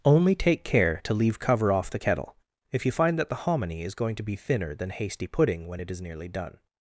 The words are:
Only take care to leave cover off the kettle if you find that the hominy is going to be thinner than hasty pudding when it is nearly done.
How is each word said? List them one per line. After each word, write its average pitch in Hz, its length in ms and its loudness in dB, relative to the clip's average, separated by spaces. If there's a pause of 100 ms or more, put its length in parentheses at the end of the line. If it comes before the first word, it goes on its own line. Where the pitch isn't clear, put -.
Only 170 300 6
take 170 300 2
care 82 400 2
to - 100 -2
leave 110 260 2
cover 110 320 2
off 95 200 0
the 104 80 -6
kettle - 400 -2 (340)
if - 140 -4
you 127 60 2
find 165 280 0
that - 100 -4
the 123 60 -6 (120)
hominy 90 360 -2
is 90 120 -8
going 110 200 -4
to 107 80 -8
be 104 120 -4
thinner 92 400 -4
than 92 160 -6
hasty 92 360 -6
pudding 85 400 0
when 87 140 -10
it 90 100 -10
is 90 120 -8
nearly 85 280 -10
done. 87 280 -8 (240)